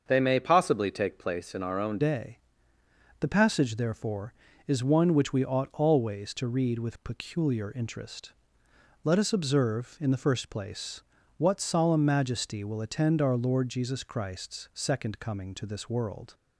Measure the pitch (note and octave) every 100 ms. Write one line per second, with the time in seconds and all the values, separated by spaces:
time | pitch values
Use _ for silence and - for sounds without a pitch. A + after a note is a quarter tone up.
0 | - C3 C3 C3 - F3 F3 A#2 G2+ -
1 | G2 - F#2+ F2 - F#2+ F#2 F#2+ G#2+ G#2
2 | D3 C#3 - - _ _ _ _ _ _
3 | _ _ D3+ F#3+ A3 - C3 A2 A#2 G#2+
4 | A2+ G2+ G#2 _ _ _ - C3 B2+ D#3
5 | F3 D3+ C#3 C3+ C3 C3 C3+ - D3+ D3+
6 | A2+ G2+ G#2 - A#2+ B2+ B2+ A#2 A#2 -
7 | - A#2 - F3 D#3 A#2 G2+ B2+ A2+ -
8 | G#2 - - _ _ _ _ _ _ _
9 | D3+ F#3 G#3 G#3+ C#3+ C#3+ A#2+ A2 B2+ -
10 | C#3+ C3 D3+ B2 - A2+ G2 F#2 - -
11 | _ _ _ _ E3 G3 - E3+ E3 D#3+
12 | D3 C#3+ B2+ A#2 - G#2+ G2+ A2 A2 -
13 | D#3 D#3+ C#3 B2 B2 C3 B2+ B2+ B2 C3
14 | - A#2+ F#2+ F#2 - - - - - C3+
15 | A2+ G2+ - G2+ F#2+ F#2+ G2+ G#2 - A#2
16 | A2 F2+ - _ _